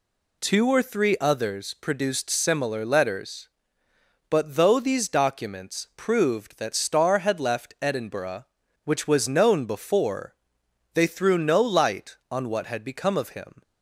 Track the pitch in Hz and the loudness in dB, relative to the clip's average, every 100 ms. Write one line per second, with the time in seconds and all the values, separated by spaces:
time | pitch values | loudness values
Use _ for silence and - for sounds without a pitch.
0 | _ _ _ _ - 202 247 262 247 208 | _ _ _ _ 0 2 4 2 0 -2
1 | 208 - 143 139 110 98 - - - 135 | 0 2 0 0 -2 -4 -12 -10 -6 -4
2 | 135 131 - - - 156 120 110 110 147 | -2 -4 -4 -2 0 0 -2 -4 0 2
3 | 123 98 104 - - _ _ _ _ _ | 2 -4 -10 -16 -20 _ _ _ _ _
4 | _ _ _ 156 156 143 175 254 247 262 | _ _ _ 0 0 4 4 4 2 -2
5 | 214 147 135 - 110 95 95 - - - | 0 0 0 -2 -12 -10 -12 -14 -14 -12
6 | - 240 143 110 101 - 113 - - 156 | -2 2 2 0 -8 -10 -6 -4 0 2
7 | 170 202 185 180 127 120 - - 143 135 | 4 2 0 0 -2 -2 -6 -6 -4 -4
8 | 110 101 92 95 _ _ _ _ - 151 | -6 -8 -8 -10 _ _ _ _ -4 -4
9 | - 147 127 143 226 180 110 104 - 202 | 2 2 2 2 4 4 -2 -8 -2 0
10 | 123 98 - _ _ _ _ _ _ - | 0 -4 -12 _ _ _ _ _ _ 0
11 | 170 - 190 180 151 175 240 170 131 95 | 0 2 2 2 4 2 4 4 2 0
12 | - - _ 127 123 110 95 113 113 - | -12 -20 _ -6 -4 -4 -6 -10 -10 -4
13 | 190 185 113 101 - - _ _ | -2 -2 -6 -12 -16 -20 _ _